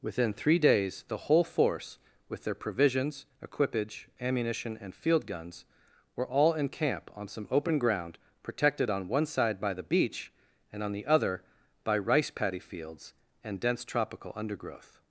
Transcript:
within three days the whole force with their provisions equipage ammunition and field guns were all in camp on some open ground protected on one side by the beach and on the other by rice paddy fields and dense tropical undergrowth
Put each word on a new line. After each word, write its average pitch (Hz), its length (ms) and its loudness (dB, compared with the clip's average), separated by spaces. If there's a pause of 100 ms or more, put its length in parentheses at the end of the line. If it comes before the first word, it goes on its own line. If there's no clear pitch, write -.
within 113 320 0
three 160 240 2
days 113 500 4
the - 220 -6
whole 165 140 6
force 107 560 0 (280)
with - 160 -8
their 104 120 -2
provisions 131 720 0 (140)
equipage - 680 -2 (100)
ammunition 120 600 -2
and 98 140 -10
field 156 320 2
guns 85 380 -10 (500)
were 123 120 -2
all 143 260 4
in 147 160 0
camp 123 460 -2
on 104 120 -8
some 104 240 -8
open 143 260 2
ground 98 400 0 (240)
protected 139 480 0
on 98 180 0
one 139 200 0
side 113 320 0
by 101 140 -2
the 87 100 -6
beach 151 480 0 (400)
and 107 100 -6
on 104 100 -2
the 101 140 -6
other 117 380 2 (400)
by 107 140 2
rice 117 340 2
paddy 92 280 -2
fields 80 540 -12 (300)
and 104 160 -6
dense 120 260 -2
tropical - 500 -4
undergrowth 101 640 -8 (120)